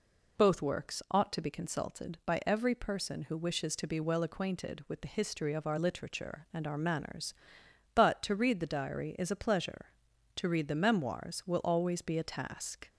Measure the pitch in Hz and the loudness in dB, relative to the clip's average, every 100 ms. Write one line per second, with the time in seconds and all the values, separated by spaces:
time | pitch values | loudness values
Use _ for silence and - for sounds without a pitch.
0 | _ _ _ - 208 180 143 - - - | _ _ _ 6 6 6 0 -2 -4 -10
1 | - 190 - - 156 - 175 - - - | 0 0 2 -2 -4 -6 -4 -4 -4 -6
2 | - 165 - 170 - 214 247 240 - 196 | -10 -6 -2 0 2 2 2 0 -2 -4
3 | - 170 151 165 170 165 156 - 160 160 | -4 -6 -4 -2 -2 -2 -2 -4 -2 -2
4 | 156 165 165 - 190 180 - 151 - 165 | 0 0 0 -2 -2 -2 -4 -8 -8 -8
5 | 151 - 208 - 151 156 151 156 175 - | -4 -2 -2 -2 -2 0 0 2 0 0
6 | 143 - - - - 165 151 147 160 156 | -8 -8 -8 -10 -8 -6 -4 0 0 0
7 | - - - - - - - - _ - | -4 -8 -10 -12 -20 -20 -20 -20 _ 8
8 | 196 - - 202 254 196 160 147 135 139 | 8 6 -2 2 2 2 0 -2 -2 -4
9 | 147 - 175 202 - 190 - - - _ | -4 -4 -2 -2 2 2 2 -10 -18 _
10 | _ _ _ - 180 165 147 151 202 214 | _ _ _ -4 0 0 0 2 4 4
11 | 127 76 - - - 175 - 170 180 175 | 2 -4 -6 -8 -2 0 4 2 2 -2
12 | - 160 160 - - - - - - | 0 -2 -2 -6 -6 -6 -10 -10 -16